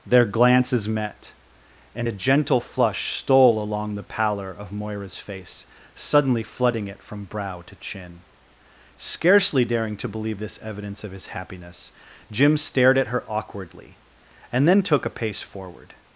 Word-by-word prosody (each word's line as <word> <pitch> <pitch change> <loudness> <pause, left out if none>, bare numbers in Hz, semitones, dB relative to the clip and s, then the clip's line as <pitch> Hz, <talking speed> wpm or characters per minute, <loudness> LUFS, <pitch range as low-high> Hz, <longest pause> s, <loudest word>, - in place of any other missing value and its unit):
Their 125 -1 +6
glances 125 0 +3
met 110 -1 -5 0.6
and 120 +1 -3
a - - 0
gentle 135 +5 +2
flush - - -1
stole 130 -5 +5
along 105 0 -4
the 100 - -7
pallor 100 -4 -3
of 100 0 -12
Moira's 105 -2 -7
face, 95 -3 -9 0.3
suddenly 135 -6 +2
flooding 120 -3 -1
it 100 - -12
from 105 -1 -11
brow 95 -3 -7
to - - -17
chin. 90 -2 -10 0.8
Scarcely 180 -8 +4
daring 115 -2 -2
to - - -5
believe 110 -1 -5
this 105 0 -7
evidence 105 -1 -9
of 105 - -8
his 95 0 -9
happiness, 90 -1 -10 0.4
Jim 145 +8 +4
stared 135 -3 +4
at 135 - +2
her 125 - -2
awkwardly, 105 -4 -8 0.5
and 130 +5 +3
then 195 +3 +6
took 155 -7 +2
a - - -2
pace 110 -3 -4
forward. 95 -3 -13
110 Hz, 150 wpm, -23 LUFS, 100-125 Hz, 0.8 s, Their